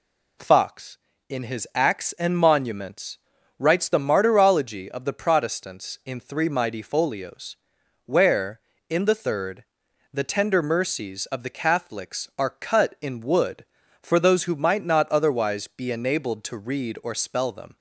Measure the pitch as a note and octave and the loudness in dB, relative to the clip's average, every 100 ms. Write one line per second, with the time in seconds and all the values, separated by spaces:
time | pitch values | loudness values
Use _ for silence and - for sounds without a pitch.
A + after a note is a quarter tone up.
0 | _ _ _ _ - C#3+ G2 - - - | _ _ _ _ 4 4 4 -8 -20 -20
1 | _ _ _ C3+ A#2 B2 - - C#3+ F#3+ | _ _ _ -8 -6 -8 -6 0 2 0
2 | - - F3 F3 E3 D3+ B2+ G2+ F#2+ - | -8 -4 -2 4 6 4 2 -6 -10 -12
3 | - - _ _ _ _ C#3 F3+ - D#3 | -16 -16 _ _ _ _ 2 2 2 0
4 | C#3 D#3+ A3 G#3+ G3 F3+ A#2+ G#2 F#2+ B2+ | 4 2 4 6 6 4 -2 -8 -8 -6
5 | C3 - - D#3+ A#2 - - F#2 - - | -6 -4 0 2 0 -6 -12 -14 -14 -14
6 | - B2+ - C#3+ D#3+ C3+ A#2 A2+ G#2 D3 | -12 -12 -8 -4 -2 0 -2 -4 -4 -2
7 | E3 G#2 F2+ - - - _ _ _ _ | -2 -4 -10 -14 -18 -18 _ _ _ _
8 | - D3 F#3 A2+ F#2+ A2 _ _ _ E3 | -2 4 4 2 -2 -10 _ _ _ -2
9 | G3+ G#3+ B2+ G#2 F#2+ F#2 _ _ _ _ | 0 0 -2 -4 -6 -10 _ _ _ _
10 | _ C3+ C3+ - G#3 F#3 D3 E3+ F#3 - | _ -6 -4 -2 2 0 2 -2 -2 -6
11 | G2+ G2 - B2+ A#2+ - D#3+ F3 - G#2 | -8 -10 -8 -8 -8 -2 0 0 -2 -12
12 | F#2 - - - C3+ _ - A3+ D3+ - | -10 -12 -10 -4 -4 _ 0 2 2 -2
13 | C#3 B2 A#2 F3 G2+ D#2 - _ _ _ | -8 -6 0 0 0 -6 -20 _ _ _
14 | - E3+ F3 F#3 - D3+ D#3+ G#3 E3+ D#3 | 0 4 4 4 0 0 0 0 2 2
15 | D#3 D3+ D#3 B2 G#2+ G#2 - - B2 A#2 | 2 2 2 2 -2 -4 -8 -8 -6 -2
16 | B2 D3+ C3 A2 - A2+ G#2 C#3 A#2+ G#2+ | -2 -2 -2 -6 -8 -10 -6 -4 -4 -6
17 | A#2+ A2+ - B2+ B2+ G2 F2 - | -8 -6 -4 -4 -4 -6 -18 -20